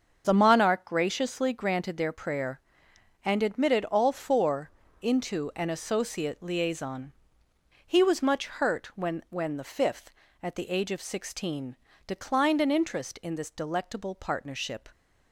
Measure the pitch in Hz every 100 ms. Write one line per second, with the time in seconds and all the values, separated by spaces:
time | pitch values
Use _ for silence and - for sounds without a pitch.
0 | _ _ - 196 214 233 196 185 - 165
1 | 180 - 254 - 262 240 202 180 180 165
2 | 160 151 - 143 131 131 _ _ _ _
3 | _ _ 196 208 214 208 294 226 - 208
4 | 254 - - 262 165 139 151 _ _ _
5 | 220 254 - 180 147 - 170 160 - 220
6 | 233 - 151 - 175 175 170 165 135 131
7 | 135 _ _ _ _ _ _ _ _ 349
8 | 381 339 269 277 - - 262 165 - -
9 | 175 165 - 180 160 143 135 - 240 -
10 | - _ _ _ 180 175 170 185 196 185
11 | - 190 - - 185 143 131 - _ _
12 | - 190 - 262 294 302 285 302 330 165
13 | 135 - 170 160 151 - 156 175 - 214
14 | 190 185 - 151 143 135 - 113 - _
15 | _ _ _